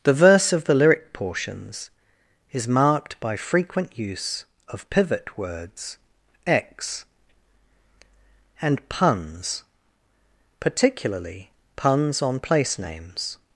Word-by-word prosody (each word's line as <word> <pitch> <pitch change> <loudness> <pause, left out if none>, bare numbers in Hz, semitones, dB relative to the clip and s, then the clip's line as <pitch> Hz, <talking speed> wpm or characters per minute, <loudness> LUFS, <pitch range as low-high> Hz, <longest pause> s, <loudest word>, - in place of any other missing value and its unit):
The 140 - +6
verse 190 +6 +8
of 170 -3 0
the 155 - +4
lyric 155 +2 +5
portions 95 -3 -7 0.6
is 125 -3 -4
marked 140 +4 +2
by 110 -3 -4
frequent 180 - -2
use 100 -4 -5 0.2
of - - -13
pivot 195 -1 0
words 85 -1 -9 0.5
x - - -1 1.6
and 140 -3 -1
puns, 90 - -1 1.0
particularly 95 - -1 0.2
puns 140 +1 +1
on 130 -1 -1
place 140 -1 +1
names. 85 -1 -8
135 Hz, 95 wpm, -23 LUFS, 95-160 Hz, 1.6 s, verse